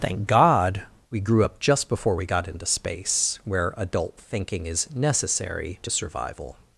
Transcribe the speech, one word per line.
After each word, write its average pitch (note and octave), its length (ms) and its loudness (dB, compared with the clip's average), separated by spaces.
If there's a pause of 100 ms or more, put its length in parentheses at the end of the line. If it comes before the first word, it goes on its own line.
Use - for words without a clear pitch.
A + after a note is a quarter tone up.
Thank G2+ 240 -2
God, G#2 560 6 (300)
we A2+ 80 -2
grew G#2+ 240 4
up - 180 2
just - 300 2
before G#2+ 280 0
we F2 100 -4
got F2 220 -2
into E2+ 180 -10
space, - 760 -2
where F2+ 340 0
adult F2+ 400 -2
thinking F#2+ 480 -6
is E2 280 -4
necessary F#2 840 -2
to - 100 -8
survival!" - 720 -6 (200)